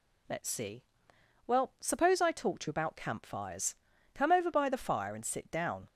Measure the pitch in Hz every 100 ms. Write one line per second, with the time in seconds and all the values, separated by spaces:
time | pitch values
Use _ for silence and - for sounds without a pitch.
0 | _ _ - - - - 104 113 _ _
1 | _ _ _ _ - 262 262 _ - 269
2 | 339 370 339 - - - - 160 156 -
3 | - 110 - 107 98 90 - - _ _
4 | _ - 285 359 349 302 277 254 - 127
5 | 98 107 113 - - 160 170 95 95